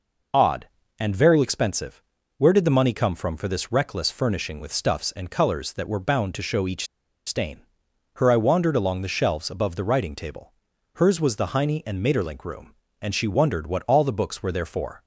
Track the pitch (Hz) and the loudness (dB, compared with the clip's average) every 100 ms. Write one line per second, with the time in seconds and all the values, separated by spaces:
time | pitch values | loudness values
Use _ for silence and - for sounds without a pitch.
0 | _ _ _ 139 101 65 - _ _ _ | _ _ _ 4 4 2 -8 _ _ _
1 | 107 95 151 160 127 - 113 - 67 _ | -4 4 6 6 2 0 -2 -2 -8 _
2 | _ _ _ _ 143 196 160 131 131 113 | _ _ _ _ 4 6 4 4 2 2
3 | 107 85 90 78 101 90 - 123 143 95 | -2 0 -4 -4 -4 -4 0 -2 0 -4
4 | 80 - 127 95 - 76 76 - - 78 | -6 -2 -2 -2 -6 -10 -8 -2 -2 -2
5 | - - 90 - 147 78 67 - 82 101 | -4 -8 -8 0 0 0 -6 -8 -4 -4
6 | 95 139 98 - - 110 95 92 - _ | -2 -2 -2 -6 -4 -2 -2 -4 -10 _
7 | _ _ - - 85 67 _ _ _ _ | _ _ -8 -6 -6 -10 _ _ _ _
8 | _ - 127 120 113 175 165 135 92 92 | _ 0 4 4 4 2 2 0 0 -2
9 | 95 - 120 78 - 95 101 85 98 131 | -4 0 0 0 -6 -4 -4 -2 -2 -2
10 | 85 73 76 - - _ _ _ _ - | -2 -8 -10 -12 -20 _ _ _ _ 2
11 | 180 170 151 107 95 135 147 151 - 95 | 2 4 0 0 -2 0 0 -2 -4 -2
12 | 110 139 80 73 87 58 - _ _ _ | 0 0 -2 -6 -10 -10 -14 _ _ _
13 | 104 - 110 98 156 87 76 90 - 139 | -6 -2 0 2 2 0 -4 -6 2 2
14 | 139 104 92 - 98 87 82 80 69 - | 2 -2 -4 -4 -4 -4 -4 -6 -8 -10